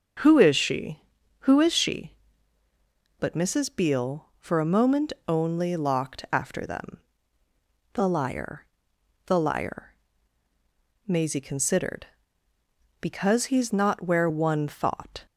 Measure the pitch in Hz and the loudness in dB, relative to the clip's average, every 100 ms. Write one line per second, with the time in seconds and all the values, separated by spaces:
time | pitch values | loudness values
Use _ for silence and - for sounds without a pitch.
0 | _ - 294 311 170 139 - - - 156 | _ 2 6 8 8 6 -2 -6 -8 -14
1 | _ _ _ _ - 277 330 - - - | _ _ _ _ 4 4 4 2 -2 -4
2 | - _ _ _ _ _ _ _ _ _ | -12 _ _ _ _ _ _ _ _ _
3 | _ _ 147 156 180 294 269 - 165 131 | _ _ -6 -2 -2 -2 -4 -2 0 2
4 | 123 147 _ _ - 165 156 196 254 285 | -2 -6 _ _ -2 0 2 2 4 2
5 | 302 - - 160 165 170 175 175 143 131 | -2 -6 -2 -2 0 -2 -2 -2 0 -2
6 | 139 - - 135 131 - - - - - | -4 -12 -4 -4 -4 -10 -8 -10 -12 -20
7 | _ _ _ _ _ _ _ _ _ - | _ _ _ _ _ _ _ _ _ -2
8 | 190 165 131 - - - _ _ _ _ | 0 0 -4 -6 -10 -14 _ _ _ _
9 | _ _ - 180 151 64 80 - - _ | _ _ -2 0 0 -2 -6 -10 -18 _
10 | _ _ _ _ _ _ _ _ _ _ | _ _ _ _ _ _ _ _ _ _
11 | - 170 156 143 - 139 - 220 - - | -4 -2 0 -4 -6 -4 0 0 -2 -10
12 | - _ _ _ _ _ _ _ _ _ | -16 _ _ _ _ _ _ _ _ _
13 | 165 - 190 233 233 262 240 196 202 - | -8 -2 0 0 2 0 0 0 0 -2
14 | 180 170 170 156 160 151 147 - 151 - | 0 0 2 0 0 0 -4 -4 -4 -4
15 | - - - | -14 -20 -20